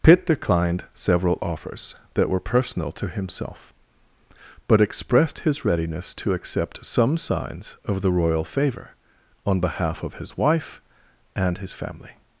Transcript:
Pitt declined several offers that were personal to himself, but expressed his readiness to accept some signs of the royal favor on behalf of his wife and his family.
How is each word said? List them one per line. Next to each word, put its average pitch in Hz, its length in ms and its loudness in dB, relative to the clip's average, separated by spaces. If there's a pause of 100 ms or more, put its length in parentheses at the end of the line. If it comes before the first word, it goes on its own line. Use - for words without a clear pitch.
Pitt - 220 8
declined 87 600 0 (100)
several 87 480 2
offers - 540 -6 (180)
that 87 140 2
were 90 100 0
personal 90 540 -2
to - 160 -6
himself, - 640 -6 (920)
but 107 120 6
expressed - 600 2
his - 240 -2
readiness 82 500 -2
to - 180 -2
accept - 520 -4
some 127 320 2
signs - 680 -4
of 95 180 -2
the 95 100 4
royal 82 320 2
favor - 460 -2 (560)
on 95 120 4
behalf 82 440 -2
of 78 120 -6
his - 220 -12
wife 151 460 0 (520)
and 92 240 0
his 92 140 -8
family. - 440 -12 (240)